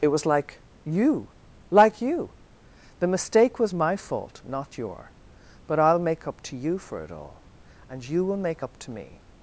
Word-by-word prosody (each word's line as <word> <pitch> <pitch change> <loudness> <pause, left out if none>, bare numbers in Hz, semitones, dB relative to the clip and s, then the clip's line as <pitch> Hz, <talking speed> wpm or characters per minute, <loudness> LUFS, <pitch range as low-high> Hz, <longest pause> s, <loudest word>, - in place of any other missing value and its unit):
It 150 - +5
was 150 +1 +1
like 145 -2 0 0.2
you 210 - +1 0.4
like 210 +3 +7
you! 330 - -3 0.7
The 175 - +1
mistake 220 +6 +3
was 220 -5 0
my 165 +1 +1
fault, 200 - -8
not 135 +2 -9
your. - - -11 0.5
But 155 - -1
I'll 160 +2 +6
make 160 -2 -3
up - - -9
to 135 - -10
you 160 +8 -3
for 190 - -11
it 75 - -16
all, 75 -4 -17 0.4
and 130 -1 -13
you 175 +5 0
will 200 +1 -2
make 165 -7 -4
up 130 -1 -10
to - - -13
me. - - -15
165 Hz, 185 wpm, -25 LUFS, 145-195 Hz, 0.7 s, like